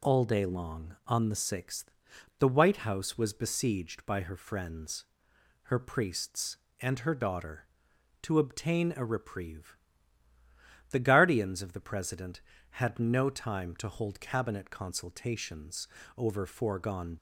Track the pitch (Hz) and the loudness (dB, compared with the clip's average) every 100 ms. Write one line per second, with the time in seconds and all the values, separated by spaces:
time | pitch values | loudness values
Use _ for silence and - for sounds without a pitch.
0 | 143 131 113 107 95 90 85 80 80 - | 6 4 4 2 2 -2 -4 -8 -10 -14
1 | - 117 110 104 - 92 - - - _ | 0 2 2 0 -2 -4 -6 -12 -12 _
2 | _ - - _ 135 131 175 196 113 98 | _ -20 -20 _ 4 8 6 6 -2 -2
3 | 95 - 110 - 113 - 123 98 82 - | -2 0 -2 0 -4 0 0 0 -4 -10
4 | - 101 87 95 - 104 87 80 80 - | -4 -4 -4 -10 -6 -6 -4 -8 -10 -10
5 | - _ _ _ _ _ - 123 127 - | -12 _ _ _ _ _ -2 -2 0 -2
6 | 101 85 - - - - _ _ 127 131 | -2 -4 -6 -6 -8 -8 _ _ -4 -2
7 | 131 143 107 90 82 78 - _ _ _ | -2 0 0 -2 -6 -12 -18 _ _ _
8 | _ _ - 156 139 - 160 170 170 131 | _ _ 4 4 4 -2 0 2 2 0
9 | 117 110 - 101 85 80 - - _ _ | -2 -2 -2 -10 -8 -10 -18 -20 _ _
10 | _ _ _ _ - - - - - 135 | _ _ _ _ -20 -20 -20 -20 -4 0
11 | 127 135 180 127 95 92 92 92 - 101 | 8 8 10 6 2 -4 -8 -10 -6 -4
12 | 87 92 92 90 - - - - 120 117 | -4 -6 -8 -10 -18 -20 -18 -2 -2 2
13 | 117 127 135 131 117 98 90 85 101 - | 2 4 2 0 -4 -4 -4 -6 -8 -4
14 | 104 98 - 127 123 101 92 - 92 - | -6 -6 -4 -2 -2 -4 -6 -10 -8 -6
15 | 87 - 120 113 - 80 78 - - - | -10 -8 -6 -6 -8 -10 -10 -10 -10 -14
16 | - - 113 101 92 - 113 95 107 92 | -20 -2 -2 -2 -6 -2 -2 0 -4 -4
17 | 87 82 | -6 -8